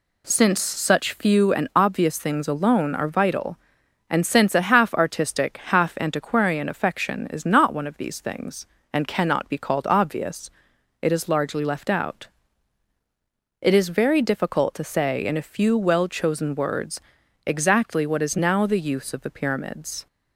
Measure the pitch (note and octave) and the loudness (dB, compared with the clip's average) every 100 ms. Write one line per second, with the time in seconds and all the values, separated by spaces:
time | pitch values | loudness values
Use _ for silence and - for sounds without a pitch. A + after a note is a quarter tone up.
0 | _ _ - - G#3+ F#3 - - - F#3+ | _ _ -4 2 4 4 -4 -6 2 2
1 | - - G#3+ G3+ G3 F3+ D3+ F3 G3+ F#3+ | 2 -2 2 4 4 2 0 2 2 2
2 | E3 - D#3 D3 D3+ D3 G3+ A#3 D3 - | 0 0 -4 -4 -2 0 2 2 0 -2
3 | D#3 E3+ G3 - - F3 _ _ _ _ | -2 2 0 0 -6 -10 _ _ _ _
4 | _ E3 F3 A#3 G#3 F3 F#3 A#3+ A3+ - | _ -2 2 4 4 2 4 4 4 0
5 | E3 - D3+ - C#3 - - F#3 E3+ - | 0 0 -4 -2 -4 -6 0 2 2 -2
6 | D#3+ D3 - A#3 G3 D#3 D3 - F#3+ - | -4 -6 -2 0 2 0 -6 -2 -2 -2
7 | - - - D#3+ E3 A#3+ D#4+ D3 D3 D3 | -6 -6 -8 -6 2 4 4 -2 -8 -8
8 | - - - - - - - _ _ D3 | -10 -8 -10 -8 -12 -14 -20 _ _ -4
9 | D3+ - E3+ C#3 - C#3+ - C#3 - F#3+ | -2 -2 0 0 -2 -8 -2 -2 2 2
10 | E3+ - F2 - - _ _ _ _ _ | 2 -2 -8 -10 -18 _ _ _ _ _
11 | E3 E3 - D#3 D3 D3+ D3 C#3+ - F#3+ | -2 -2 0 0 0 -2 -2 -2 -2 -2
12 | D2 - - _ _ _ _ _ _ _ | -2 -8 -20 _ _ _ _ _ _ _
13 | _ _ _ _ _ _ - G3 F3 F3 | _ _ _ _ _ _ 2 4 2 0
14 | A#3+ D#4 A3+ G#3 F3+ - C#3 - D#3 - | 2 2 2 0 0 0 -2 -4 -4 -2
15 | C#3 B2+ - D#3 - - G#3+ A3+ F#3 E3+ | 0 -2 -2 -4 -6 0 2 2 2 2
16 | F3+ - E3 D3+ D3+ C#3+ C#3 - - - | 0 -2 -2 -2 -4 -2 -4 -4 -8 -12
17 | _ _ _ _ - D3+ D#3+ G#3+ A3+ D#3+ | _ _ _ _ -6 0 4 4 4 -2
18 | D3+ D#3 D3+ E3 E3+ G3 G#3 G#3 D3+ C3+ | 0 -2 -2 0 2 2 2 0 -2 -4
19 | - C#3 B2+ - C#3 C3+ C#3+ - D#3 - | -6 -10 -10 -4 -4 -4 -6 -12 -12 -12
20 | - _ _ | -14 _ _